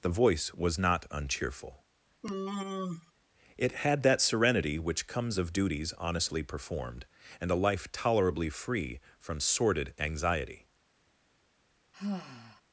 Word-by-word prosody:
The 90 - 0
voice 85 - +4
was 85 0 -1
not 90 -2 +3
uncheerful; 70 -2 -4 1.8
it 125 - -1
had 145 -1 +3
that 130 0 +6
serenity 110 -10 +4
which 80 0 -2
comes 120 -4 -2
of 85 -2 -1
duties 85 -5 0
honestly 85 -2 -1
performed - - -8 0.4
and 85 +1 -3
a 85 - +4
life 100 0 +1
tolerably 90 -8 +2
free 75 - -4 0.2
from 80 -3 -8
sordid - - +3
anxiety. 75 0 -2
85 Hz, 110 wpm, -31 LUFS, 75-100 Hz, 1.8 s, that